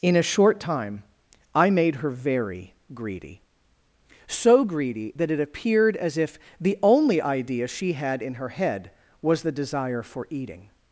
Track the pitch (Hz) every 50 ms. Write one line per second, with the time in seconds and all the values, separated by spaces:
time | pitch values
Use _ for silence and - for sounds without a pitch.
0 | - 180 175 175 160 - - 214 196 214 208 202 - 165 160 131 107 104 104 104
1 | - _ _ _ _ _ _ _ _ _ _ 151 170 202 196 180 165 165 147 123
2 | 156 147 127 123 123 143 131 127 113 101 90 90 90 90 _ _ _ _ 139 117
3 | 113 107 95 90 - 71 87 - _ _ _ _ _ _ _ _ _ _ _ _
4 | _ _ - _ _ - - - - 233 240 269 277 202 170 151 139 127 117 110
5 | 107 110 - 147 170 156 160 147 147 147 - - - 226 220 220 220 220 196 -
6 | - 170 139 160 160 151 - - - - - _ 165 196 - - - 202 240 294
7 | 311 277 190 156 - 143 139 131 123 131 127 120 120 123 - - 190 180 165 135
8 | 147 135 131 131 110 131 127 120 131 123 - - 190 156 107 98 92 - _ _
9 | _ _ _ _ - 156 165 156 - 160 139 143 143 123 - 139 131 127 123 117
10 | 113 - - 131 117 _ 156 139 131 104 82 87 95 104 _ _ _ _